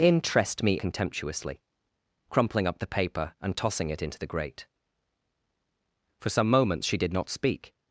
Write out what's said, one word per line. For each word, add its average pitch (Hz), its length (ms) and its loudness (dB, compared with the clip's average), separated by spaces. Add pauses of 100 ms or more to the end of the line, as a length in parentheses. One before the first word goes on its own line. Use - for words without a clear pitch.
"'Interest 160 600 4
me 101 160 4
contemptuously, 78 800 -4 (680)
crumpling 110 380 2
up 87 100 -2
the - 80 -6
paper 87 560 -2
and 95 140 -4
tossing 92 340 -2
it 76 100 -4
into 76 200 -8
the 76 80 -8
grate. 76 400 -6 (1500)
For 107 100 -4
some 110 180 2
moments 117 380 2
she 101 120 -2
did 85 140 0
not 92 180 -2
speak. - 440 -4 (160)